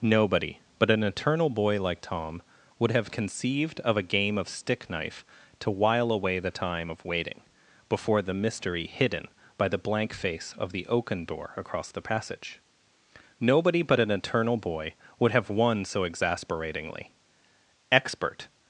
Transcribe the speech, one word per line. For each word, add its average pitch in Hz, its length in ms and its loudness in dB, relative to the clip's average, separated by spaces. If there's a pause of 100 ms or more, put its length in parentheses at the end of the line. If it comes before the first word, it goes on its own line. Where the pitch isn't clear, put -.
Nobody 110 560 4 (200)
but 110 100 4
an 110 140 4
eternal 151 480 0
boy 104 280 2
like 90 220 -2
Tom 80 400 -6 (380)
would 117 100 2
have 117 220 0
conceived 131 720 -4
of 113 160 2
a 101 60 0
game 101 320 0
of 98 140 -2
stick - 400 -6
knife - 340 -8 (360)
to - 100 -2
while 110 420 2
away 95 280 0
the 90 100 -2
time 85 420 -4
of 80 140 -10
waiting 85 380 -4 (480)
before 107 320 2
the 92 120 -4
mystery 92 540 -2
hidden - 380 0 (320)
by 98 100 2
the 95 120 0
blank 107 340 -2
face - 440 -6
of 92 140 -6
the 92 160 -6
oaken 110 380 0
door 76 320 -8
across - 340 -8
the 92 100 -8
passage. - 600 -6 (800)
Nobody 165 420 4
but 143 160 4
an 107 140 4
eternal 113 440 2
boy 80 380 -4 (240)
would 117 140 6
have 107 200 2
won 107 360 2
so 98 180 0
exasperatingly. 80 1080 -4 (800)
Expert - 580 2 (220)